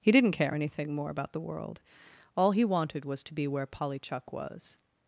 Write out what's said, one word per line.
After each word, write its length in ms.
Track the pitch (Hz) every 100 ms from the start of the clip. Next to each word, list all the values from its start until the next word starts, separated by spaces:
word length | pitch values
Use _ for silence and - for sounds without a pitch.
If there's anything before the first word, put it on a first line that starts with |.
He 100 | -
didn't 200 | 220 233
care 240 | - 143
anything 420 | 147 147 - 147
more 160 | 147 147
about 220 | 147 139
the 80 | 160
world. 400 | 165 156 - - _ - - - _ -
All 160 | 190
he 100 | 202
wanted 420 | 233 180 156 147
was 180 | 139 139
to 80 | -
be 140 | 156 143
where 200 | 139 135
Polly 320 | - 143 139
Chuck 320 | - 131 -
was. 460 | - - - - - _ _